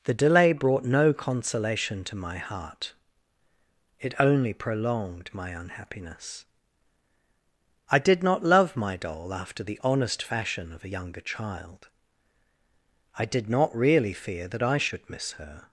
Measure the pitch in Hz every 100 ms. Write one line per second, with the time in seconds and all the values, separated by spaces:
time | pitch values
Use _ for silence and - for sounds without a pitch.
0 | - 120 147 170 175 156 131 135 123 135
1 | 156 147 - 127 - 117 107 110 - 98
2 | 90 101 87 87 - 98 78 - - _
3 | _ _ _ _ _ _ _ _ _ _
4 | 131 - 139 143 120 98 120 107 117 117
5 | 95 87 90 98 90 85 87 - - 107
6 | 85 82 - - _ _ _ _ _ _
7 | _ _ _ _ _ _ _ _ _ 143
8 | 190 180 185 185 170 185 180 123 101 92
9 | 85 80 87 92 92 - 104 104 131 135
10 | 117 - - 113 110 - 82 82 95 95
11 | 90 - - - 107 87 85 98 - _
12 | _ _ _ _ _ _ _ _ _ _
13 | _ - 127 123 107 123 156 117 131 160
14 | 104 92 - 87 90 110 120 143 - 101
15 | - - - - 73 69 -